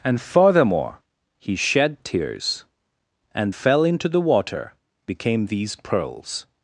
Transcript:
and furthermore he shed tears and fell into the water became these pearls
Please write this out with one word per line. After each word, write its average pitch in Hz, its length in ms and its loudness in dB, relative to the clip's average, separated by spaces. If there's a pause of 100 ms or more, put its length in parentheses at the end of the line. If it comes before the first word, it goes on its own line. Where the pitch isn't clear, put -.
and 123 160 0
furthermore 120 800 4 (400)
he 98 160 -4
shed 143 480 0
tears - 640 -6 (680)
and 101 200 -2
fell 139 340 2
into 170 240 0
the 175 120 2
water 107 540 -2 (320)
became 110 400 -2
these 104 300 -6
pearls 69 720 -6 (180)